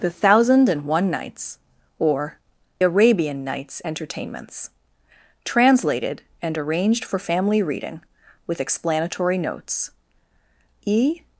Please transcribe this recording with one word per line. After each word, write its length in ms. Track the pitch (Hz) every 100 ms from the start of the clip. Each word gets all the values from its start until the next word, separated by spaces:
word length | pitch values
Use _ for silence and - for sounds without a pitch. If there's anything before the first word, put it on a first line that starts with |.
The 80 | 180
Thousand 580 | - 196 220 233 262 254
and 180 | 147
One 260 | 143 160 190
Nights; 480 | 160 - - - - _ _ _ _
or, 400 | 156 139 147 - _ _ _ _
Arabian 640 | 180 180 233 196 151 139
Nights' 380 | 135 131 139 -
Entertainments. 880 | 165 156 156 - - - - - - _ _ _ _ _ _ _
Translated 760 | - 240 247 262 156 123 110 151 _ _
and 160 | 165 156
Arranged 480 | 147 165 202 233
for 140 | - 190
Family 420 | - 175 196 214
Reading, 420 | 170 135 - 160 _ _ _ _ -
with 140 | 170
Explanatory 800 | 131 - 170 156 170 - 180 185
Notes, 520 | 147 71 - - - _ _ _ _ _ _ _ _ _ -
E. 340 | 214 269 339 _